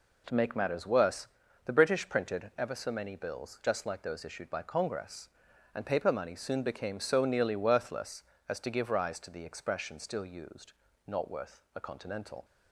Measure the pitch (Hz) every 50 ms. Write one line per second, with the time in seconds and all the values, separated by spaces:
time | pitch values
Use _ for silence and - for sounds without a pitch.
0 | _ _ _ _ _ - 127 120 117 117 - 117 101 90 85 85 - 98 113 127
1 | 110 92 - - - - _ _ _ _ _ _ _ - 123 135 160 160 196 180
2 | - - - 110 90 - 98 87 - 107 _ - 127 117 131 - - 131 117 107
3 | 104 101 98 92 90 85 73 64 71 - - - - 120 107 - - 110 95 92
4 | - 87 80 - - 80 - - 87 - - 80 85 - - 165 185 156 107 69
5 | - - - - - _ _ _ _ _ _ - _ _ _ 107 104 - 139 147
6 | - 202 139 104 87 85 87 - - - 135 135 123 123 117 - 113 104 98 98
7 | - - - 131 131 131 127 123 120 113 107 101 98 110 120 120 - - - -
8 | - - - - _ _ _ _ _ - 101 - - 127 113 123 120 110 113 98
9 | 87 85 82 - - 95 85 85 82 82 - - _ - 98 87 - - 82 76
10 | - - - 107 95 92 87 87 78 - - - - - _ _ _ _ _ _
11 | _ - 101 90 - - - 73 69 - - - _ _ _ - - - 69 -
12 | - 90 98 107 101 - - - - _ _ _ _ _